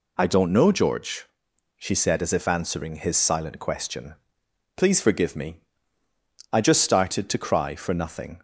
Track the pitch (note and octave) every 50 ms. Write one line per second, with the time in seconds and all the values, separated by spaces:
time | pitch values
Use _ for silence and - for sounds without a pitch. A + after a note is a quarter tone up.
0 | _ _ _ - F2+ F2 - F#2+ F#2 E2+ F2+ A2+ D#3+ G3+ F#3+ - G2+ D2 A#1 A#1+
1 | - - - - - _ _ _ _ _ _ _ _ _ _ _ - - G2+ -
2 | - F2+ E2 D#2+ F2 D#2+ G2 F2 - F2+ F2 E2+ E2+ - - D2+ D#2 D#2+ D#2+ D#2+
3 | - F2+ E2 - - - - D#2+ D#2+ D#2 - - - - D2+ - - - - C2
4 | B1 D2 D#2+ _ _ _ _ _ _ _ _ _ _ _ _ - F3+ G3 F#3+ -
5 | - A2+ F#2 - F2+ D#2+ - D2 C#2 D#2 E2 _ _ _ _ _ _ _ _ _
6 | _ _ _ _ _ _ _ _ - _ - A2+ G#2+ D#3+ D#3+ - - - A2+ F#2+
7 | F#2 F2+ - - G2 - - - - - - E2 D2 C#2+ D2+ - - - F2+ E2+
8 | E2+ D#2+ - - B1+ - - E2+